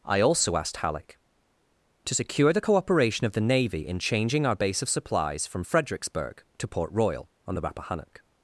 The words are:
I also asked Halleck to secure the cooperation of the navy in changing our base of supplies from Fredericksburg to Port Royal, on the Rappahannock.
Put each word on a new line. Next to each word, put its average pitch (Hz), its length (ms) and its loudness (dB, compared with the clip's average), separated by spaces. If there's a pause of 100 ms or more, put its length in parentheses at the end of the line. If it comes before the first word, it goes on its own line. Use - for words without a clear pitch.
I 98 180 2
also 117 340 4
asked 78 220 -4
Halleck - 400 -6 (880)
to - 100 -4
secure 143 400 2
the 202 80 2
cooperation 175 680 2
of 107 80 -2
the 107 80 0
navy 113 460 0
in 90 120 -4
changing 120 460 0
our 117 100 2
base 98 260 -2
of 135 80 -4
supplies 78 580 -2
from 90 160 -6
Fredericksburg 87 840 -2 (160)
to - 80 -4
Port - 260 -4
Royal, 95 360 0 (180)
on 95 80 -4
the 82 60 -2
Rappahannock. - 640 -8 (180)